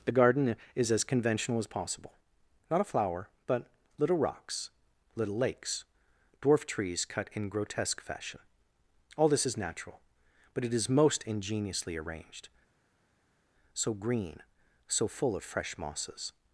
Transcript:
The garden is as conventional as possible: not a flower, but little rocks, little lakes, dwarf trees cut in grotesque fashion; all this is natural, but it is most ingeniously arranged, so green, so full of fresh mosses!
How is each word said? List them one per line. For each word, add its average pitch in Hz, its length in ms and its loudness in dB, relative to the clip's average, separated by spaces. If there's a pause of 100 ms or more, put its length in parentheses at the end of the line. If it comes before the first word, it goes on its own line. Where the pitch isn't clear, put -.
The 127 60 2
garden 123 440 6 (200)
is 117 160 2
as 107 120 4
conventional 117 560 0
as 107 80 -2
possible: - 460 -6 (560)
not 170 120 2
a 202 40 0
flower, 95 440 0 (160)
but 123 220 0 (300)
little 160 200 2
rocks, - 540 -2 (460)
little 101 200 -2
lakes, - 480 -4 (560)
dwarf 147 240 6
trees 90 400 -4
cut - 280 -6
in 104 160 -4
grotesque 104 520 -2
fashion; - 380 -10 (760)
all 156 100 6
this 143 200 4
is 120 120 -2
natural, - 440 -8 (520)
but 123 120 -4
it 117 100 -2
is 113 140 0
most 143 340 6
ingeniously 101 760 -4
arranged, 80 520 -10 (1200)
so - 220 -2
green, 104 480 -4 (440)
so - 200 0
full 120 280 -2
of 80 80 -4
fresh - 360 -6
mosses! - 540 -8 (220)